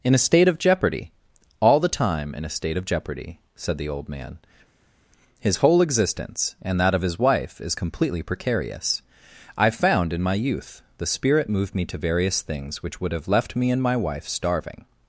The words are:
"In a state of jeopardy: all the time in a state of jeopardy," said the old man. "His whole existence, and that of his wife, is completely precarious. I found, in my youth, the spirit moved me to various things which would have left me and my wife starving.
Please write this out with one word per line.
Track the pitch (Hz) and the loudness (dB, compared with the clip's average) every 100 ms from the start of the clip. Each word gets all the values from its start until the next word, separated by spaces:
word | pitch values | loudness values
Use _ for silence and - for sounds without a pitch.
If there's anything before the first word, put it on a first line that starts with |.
"In | 127 | 4
a | 131 - | 4 6
state | 165 180 | 6 6
of | 165 | 4
jeopardy: | 180 185 87 58 - _ _ _ _ _ | 2 4 2 -2 -8 _ _ _ _ _
all | 110 147 | 6 6
the | 170 | 4
time | - 113 80 73 | 0 0 0 -2
in | 67 | -6
a | 78 | -8
state | - 80 | -4 -2
of | 85 | -2
jeopardy," | 92 85 - 69 - 82 _ | 0 -2 -2 -8 -10 -14 _
said | - - 76 | -8 -6 -4
the | 73 | -4
old | 71 71 | -6 -8
man. | 71 62 - _ _ _ _ _ _ _ _ _ _ | -10 -10 -14 _ _ _ _ _ _ _ _ _ _
"His | 107 90 | -2 4
whole | 143 175 | 4 4
existence, | 170 117 95 - - - - - | 2 2 0 -2 -10 -8 -8 -8
and | - 90 | -2 2
that | 92 | 2
of | 92 | 2
his | 87 85 | -2 0
wife, | 127 104 - - | 2 2 -2 -10
is | 85 | -8
completely | - 87 - 156 87 | -4 -6 -2 -2 -2
precarious. | - 92 - 110 60 50 - - _ _ - - - - | -6 -6 -2 -2 -4 -8 -6 -8 _ _ -20 -20 -16 0
I | 110 | 2
found, | - 190 135 85 | 2 2 2 0
in | 85 | 0
my | 90 | 0
youth, | 98 135 107 - - _ _ | 0 -2 -4 -8 -20 _ _
the | 82 | -6
spirit | - 131 151 123 | -2 2 2 2
moved | 101 98 | -2 -2
me | 95 90 | -2 -4
to | 87 | -4
various | 82 87 92 - | -2 0 0 -2
things | - 73 71 - | -6 -8 -8 -8
which | 82 - | -10 -6
would | 90 | -4
have | 82 78 | -4 0
left | 104 - 123 | 0 0 -2
me | 123 | 0
and | 127 | 0
my | 127 123 | 0 0
wife | 85 71 - | -2 -6 -8
starving. | - 87 87 - - - _ | -4 -2 -2 -4 -16 -20 _